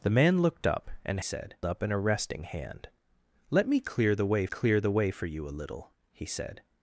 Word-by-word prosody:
The 100 - +2
man 160 - +6
looked 170 -2 +1
up - - 0 0.2
and 95 0 -2
said - - -6
up 90 +4 -3
an 105 -1 -1
arresting 105 +1 0
hand. - - -10 0.6
'Let 195 - +4
me 280 0 +4
clear 110 - +2
the 100 -1 0
way 100 -2 +2
clear 105 +2 +2
the 105 0 +1
way 100 -2 +2
for 90 - -6
you 80 -2 -7
a 70 +1 -9
little,' 75 -2 -11 0.2
he - - -11
said. - - -7
105 Hz, 210 wpm, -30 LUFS, 95-125 Hz, 0.6 s, man